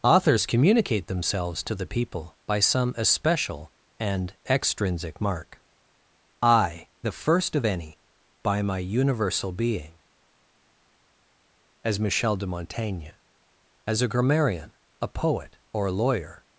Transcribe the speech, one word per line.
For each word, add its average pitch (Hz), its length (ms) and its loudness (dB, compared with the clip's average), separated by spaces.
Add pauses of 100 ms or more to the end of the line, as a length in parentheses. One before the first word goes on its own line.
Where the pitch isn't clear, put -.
Authors 135 440 4
communicate 127 580 2
themselves 90 560 -4
to - 140 -4
the 92 100 -4
people 87 500 -4 (120)
by 104 120 0
some 123 380 0
especial 113 720 0 (280)
and 98 340 -2 (160)
extrinsic 90 720 -2
mark; 92 400 -4 (800)
I, 104 460 4 (160)
the 110 80 -2
first - 440 0
of 120 120 2
any, 87 320 -2 (440)
by 101 200 2
my 98 160 0
universal 107 760 0
being; 92 440 -4 (1900)
as 104 160 0
Michel 107 380 0
de 98 80 -4
Montaigne, 90 640 -6 (760)
as 110 160 0
a 123 60 2
grammarian, 123 640 0 (300)
a 117 80 -2
poet, - 480 -2 (160)
or 101 140 0
a 92 40 0
lawyer. 98 540 -2 (120)